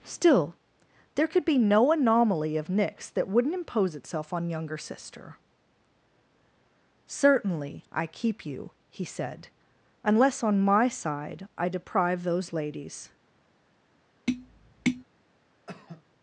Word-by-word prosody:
Still, 345 - +3 0.6
there 310 - +3
could 355 +3 +1
be 315 -5 +3
no 220 +4 +6
anomaly 225 - +3
of 155 +2 -5
Nick's 200 +2 -1
that - - -2
wouldn't 240 - +2
impose 220 - -1
itself 155 +3 -8
on 170 -1 -2
younger 160 -1 -5
sister. - - -13 1.7
"Certainly, 195 - +1
I 160 +1 -2
keep 220 +6 -4
you," - - -9 0.2
he - - -8
said, - - -9 0.5
"unless 245 +5 +4
on 205 -3 +3
my 200 +4 +5
side 160 - -6
I 175 +1 0
deprive 180 0 -1
those 175 0 -2
ladies 150 -2 -7
195 Hz, 105 wpm, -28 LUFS, 165-235 Hz, 1.7 s, no